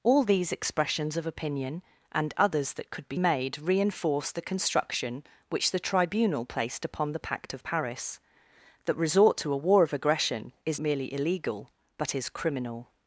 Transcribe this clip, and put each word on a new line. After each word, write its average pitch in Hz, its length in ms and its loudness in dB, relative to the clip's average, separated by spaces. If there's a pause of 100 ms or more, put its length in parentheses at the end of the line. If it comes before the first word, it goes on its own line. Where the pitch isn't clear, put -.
All 262 200 6
these 190 280 2
expressions 151 640 -2
of 160 120 -2
opinion, 147 560 -4 (280)
and 156 240 0
others 160 380 2
that - 160 -10
could - 180 -10
be 143 120 -4
made, 139 400 0
reinforce 170 760 0
the - 160 -8
construction 147 760 -2 (280)
which - 200 0
the 180 80 -2
Tribunal 180 680 0
placed - 360 -6
upon 151 300 -4
the 160 80 -6
Pact - 320 -8
of 131 140 -12
Paris, 131 560 -4 (680)
that 151 100 2
resort 180 420 6
to 147 140 -2
a 139 60 0
war 185 240 6
of 151 120 2
aggression 135 580 0 (120)
is 147 160 -2
merely 143 340 -2
illegal, 143 560 -2 (300)
but 151 160 -4
is 131 140 -4
criminal. 123 600 -4 (180)